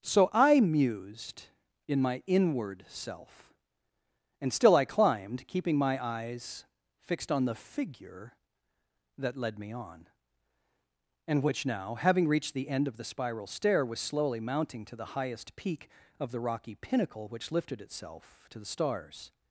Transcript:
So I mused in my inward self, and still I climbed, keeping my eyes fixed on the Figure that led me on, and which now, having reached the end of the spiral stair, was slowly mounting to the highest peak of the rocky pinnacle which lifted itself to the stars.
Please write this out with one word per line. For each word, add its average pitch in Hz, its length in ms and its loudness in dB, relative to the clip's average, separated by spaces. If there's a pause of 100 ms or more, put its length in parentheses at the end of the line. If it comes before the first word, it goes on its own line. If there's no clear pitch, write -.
So - 300 6
I 285 280 8
mused 120 800 0 (440)
in 139 140 0
my 127 240 0
inward 131 640 2
self, - 640 -14 (880)
and 135 100 -2
still 208 240 8
I 139 80 6
climbed, 123 640 0
keeping 175 300 0
my 135 260 2
eyes 117 640 -8 (340)
fixed - 320 -6
on 135 140 2
the 120 80 -2
Figure 110 800 -10 (840)
that 135 220 -4
led 110 220 -4
me 104 120 -10
on, 87 380 -12 (1160)
and 147 160 2
which 139 240 0
now, 104 280 -4
having 175 320 4
reached 151 280 0
the 135 120 -4
end 143 200 0
of 117 100 -8
the 117 60 -10
spiral 117 420 -6
stair, 175 400 2
was 117 140 -6
slowly 143 400 -2
mounting 123 460 -4
to 120 100 -14
the 110 180 -10
highest 131 420 -6
peak - 320 -6 (320)
of 123 120 -4
the 120 80 -4
rocky 117 340 -4
pinnacle 110 540 -2
which 113 240 -10
lifted 151 280 -2
itself - 680 -16
to - 80 -16
the 107 80 -14
stars. 101 680 -4 (200)